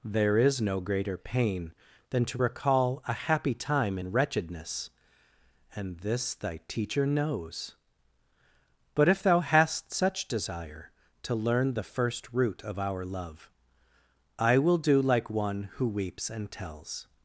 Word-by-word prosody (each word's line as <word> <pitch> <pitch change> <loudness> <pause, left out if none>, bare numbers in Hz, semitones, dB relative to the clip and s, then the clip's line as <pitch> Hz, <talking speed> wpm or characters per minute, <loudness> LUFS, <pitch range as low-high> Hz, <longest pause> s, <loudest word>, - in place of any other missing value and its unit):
There 105 -1 +2
is 135 +1 +5
no 95 -3 0
greater 95 0 -2
pain 95 -5 -2 0.4
than 125 -1 +2
to 120 - -5
recall 130 +2 +2
a 115 - 0
happy 150 0 +1
time 120 -6 0
in 90 0 -6
wretchedness; 100 - -2 0.8
and 95 -4 -7
this 115 +4 -1
thy 85 -6 -7
teacher 140 +6 -1
knows. 145 - -2 1.2
But 150 +3 +6
if 195 0 +4
thou 175 -3 +6
hast 155 0 +4
such 190 0 0
desire 85 - -5 0.3
to 120 - -3
learn 120 +4 +1
the 110 -4 -3
first 120 +1 -3
root 120 -6 0
of 105 -2 -7
our 100 -2 -3
love, 90 -4 -9 0.9
I 115 +3 +5
will 175 +5 +5
do 145 -4 +5
like 125 -4 +2
one 100 -2 -3
who 125 - -1
weeps 100 -4 -4
and 105 -2 -8
tells. 75 -4 -9
115 Hz, 145 wpm, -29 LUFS, 95-135 Hz, 1.2 s, But